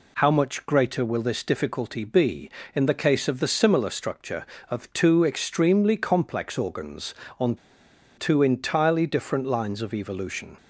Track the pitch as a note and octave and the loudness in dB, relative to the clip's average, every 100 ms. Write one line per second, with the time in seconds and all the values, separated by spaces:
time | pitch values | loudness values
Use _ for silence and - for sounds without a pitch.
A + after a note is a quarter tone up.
0 | _ - D3 D3+ C3+ - - D3 B2+ - | _ 2 4 4 2 -4 0 2 2 0
1 | A#2 A#2 A#2 G#2+ - - D3 - A2+ A#2+ | -2 0 -2 -4 -2 -2 -2 -4 -6 -8
2 | A2 F#3 C#3 D2+ D2 - - - C3+ D3 | 0 2 2 -2 -12 -18 -8 0 0 2
3 | D3+ C3+ - B2+ D3 - A3 E3 G2 - | 2 2 0 -2 -2 2 4 4 0 -4
4 | - - - E2+ - - - A#2+ - - | -8 -8 -8 -8 -8 -20 -8 -8 -6 2
5 | E3 E3 E3 - - - E3 G3+ G#3 A3 | 4 4 2 -2 -6 2 4 4 2 0
6 | - F3+ - G#2+ - - F#2+ E2+ D2+ D2 | 2 0 0 -4 -6 -4 -4 -6 -10 -10
7 | - - - - B2+ A2+ _ _ _ _ | -12 -14 -20 -2 -2 -2 _ _ _ _
8 | _ _ - D3 C#3 B2+ - D#3+ D#3 E3 | _ _ 0 4 4 2 0 2 2 2
9 | E3 C#3 - C3+ C3 A#2+ G#2+ G2+ A2 G#2+ | 0 -2 -2 -4 -2 -2 -2 -4 -4 -6
10 | G2 F#2+ F#2 - E2 D2+ | -6 -6 -6 -8 -12 -20